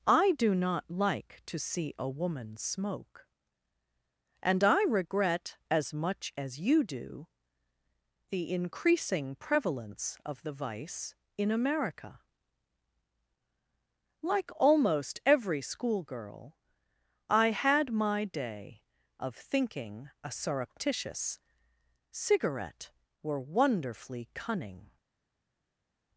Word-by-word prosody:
I 395 - +8
do 230 - +3
not 180 -2 0
like 195 +3 -1
to 165 - -6
see 155 0 -3
a 130 - -2
woman 135 -7 -5
smoke, 195 - -5 1.1
and 185 +1 +3
I 340 - +7
regret 195 - +1
as 155 -2 +1
much 170 +6 -3
as 135 -1 -7
you 290 - +5
do 120 - -9 1.0
the 180 -3 -3
increasing 180 - +1
prevalence 140 - -1
of 145 -3 -7
the 155 - -6
vice 140 0 -7 0.2
in 205 +1 +1
America. 270 +7 -1 2.0
Like 385 +2 0
almost 265 - +5
every 225 - +5
schoolgirl, 140 - -5 0.7
I 225 +1 +6
had 275 +3 +4
my 210 -1 +1
day 115 - -8 0.4
of 130 -3 -5
thinking 140 - -3
a 145 - -8
surreptitious, 155 - -3 0.7
cigarette 420 -3 0 0.3
were 150 -2 -3
wonderfully 130 - 0
cunning. 105 - -6
180 Hz, 95 wpm, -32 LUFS, 135-225 Hz, 2.0 s, I